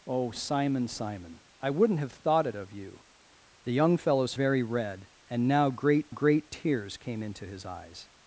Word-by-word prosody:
Oh, 125 -2 -2
Simon, 140 -1 -1
Simon, 105 -8 -9 0.2
I 135 - -1
wouldn't 195 +5 +3
have 140 -4 -5
thought 160 +2 +2
it 115 - -5
of 100 -1 -11
you!" 100 -2 -15 0.6
The 120 - -3
young 160 +6 +5
fellow's 130 -6 +1
very 135 0 +2
red, 110 -5 -4 0.2
and 120 0 0
now 145 0 +4
great 145 +4 +1
great 150 +1 +2
tears 120 - -3
came 115 -3 -8
into 105 -1 -10
his 95 0 -13
eyes. 90 -2 -13
125 Hz, 175 wpm, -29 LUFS, 105-145 Hz, 0.6 s, young